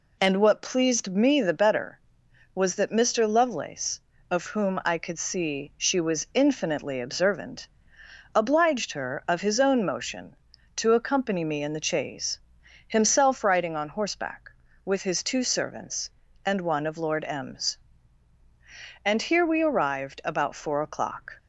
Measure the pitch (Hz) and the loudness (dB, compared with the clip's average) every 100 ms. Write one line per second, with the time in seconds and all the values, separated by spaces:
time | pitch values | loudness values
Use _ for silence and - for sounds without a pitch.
0 | _ _ 190 190 214 - - 254 254 240 | _ _ 2 6 4 4 0 2 2 2
1 | - 185 247 294 185 156 208 175 - - | -2 2 4 4 2 4 2 2 -4 -14
2 | _ _ _ _ _ 185 190 196 190 220 | _ _ _ _ _ -2 -2 0 0 2
3 | 240 - 214 220 254 170 - - - - | 0 2 2 4 2 0 -8 -8 -8 -8
4 | _ _ _ 175 - 214 196 185 170 165 | _ _ _ -4 -2 -2 0 0 -2 -2
5 | - 165 - 190 160 139 143 _ - 185 | -4 -8 -6 -4 -2 -4 -8 _ 0 0
6 | 160 156 - 247 285 254 175 147 147 131 | 0 -2 -2 2 2 2 -2 -2 -4 -6
7 | 123 - 185 165 127 - - _ _ - | -6 0 0 0 -8 -14 -18 _ _ -20
8 | - - - 220 220 302 339 254 - 147 | -20 -20 -2 0 4 4 4 2 -4 -6
9 | 127 143 - 175 202 214 269 262 175 120 | -6 -4 -2 0 0 2 4 4 0 -4
10 | - 92 87 - _ _ _ - 220 233 | -8 -10 -14 -20 _ _ _ 0 4 4
11 | - 277 254 180 160 147 147 151 - 165 | 4 0 0 -2 0 -2 -2 -4 -2 -2
12 | 123 107 - - _ _ - - _ 220 | -2 -8 -8 -8 _ _ -20 -20 _ 2
13 | 220 - 269 262 208 180 170 156 151 202 | 4 4 4 4 2 2 0 -4 -6 -4
14 | 202 - - - - _ _ _ - 196 | -6 -6 -10 -12 -20 _ _ _ -4 -2
15 | 190 170 - 254 247 - 127 117 - - | -2 -4 -2 -2 0 -2 -4 -8 -10 -10
16 | - _ _ _ 196 196 175 147 151 156 | -10 _ _ _ -2 -2 0 -2 -2 -4
17 | 160 156 - 147 127 - - - - _ | -2 -2 -4 -8 -8 -8 -8 -8 -20 _
18 | _ _ _ _ _ _ - - - - | _ _ _ _ _ _ -20 -20 -20 -4
19 | 202 214 - 339 339 320 311 226 143 135 | 0 0 2 2 2 2 2 2 0 -2
20 | 139 - - 160 147 - 165 147 151 - | -6 -8 -4 -2 -2 -4 -4 -2 -4 -4
21 | 107 - - - | -4 -4 -16 -20